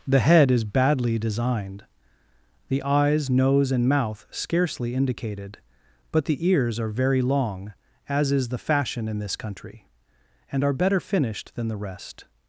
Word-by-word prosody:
The 135 0 +5
head 155 -2 +7
is 120 -2 +3
badly 125 +1 +1
designed, 110 -3 -3 0.9
the 135 +1 -1
eyes, 145 +1 +2
nose, 135 +1 +3
and 125 -2 +1
mouth 125 -7 0
scarcely 160 -9 -2
indicated, 110 -6 -4 0.5
but 155 -2 +1
the 155 +2 -2
ears 120 - +2
are 110 -1 -2
very 130 +4 +1
long, 115 -7 -2 0.4
as 140 0 +1
is 135 -3 +1
the 125 - -3
fashion 130 -6 -1
in 105 -1 -4
this 105 -3 -3
country, 100 -5 -11 0.6
and 135 0 -1
are 140 0 +2
better 190 +7 +2
finished 140 - -3
than 115 -1 -4
the 110 - -4
rest." 100 -2 -10
130 Hz, 155 wpm, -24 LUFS, 110-140 Hz, 0.9 s, head